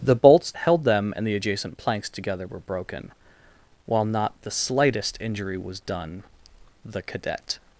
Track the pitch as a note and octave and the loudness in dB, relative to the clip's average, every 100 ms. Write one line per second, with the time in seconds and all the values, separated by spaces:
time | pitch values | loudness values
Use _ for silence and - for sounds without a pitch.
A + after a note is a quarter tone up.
0 | - A#2+ C#3 E3+ - - - E3+ C3 G#2 | 4 8 10 8 4 -2 2 4 4 2
1 | G#2 - A2 G2+ G#2 G2 - - - G#2+ | 0 -2 -2 -2 -2 -4 -6 -6 -4 -4
2 | - - G2 F#2 F#2 F#2+ - F#2 F2+ D2+ | -6 -8 -6 -6 -8 -12 -8 -8 -6 -12
3 | - - - _ - _ _ _ - A2+ | -14 -20 -20 _ -20 _ _ _ -2 0
4 | G#2+ A2 G#2+ - - - - C3 C#3+ A2+ | 2 0 -2 -4 -10 -6 -2 2 2 2
5 | - - A2+ G2+ F#2+ F#2+ F#2+ F#2 - F2+ | -6 -6 -6 -4 -6 -6 -8 -12 -8 -8
6 | D#2+ F2 - _ - - - _ A2+ G#2 | -8 -12 -16 _ -20 -20 -20 _ -10 -10
7 | - - - D#2 - - _ | -8 -8 -6 -8 -8 -12 _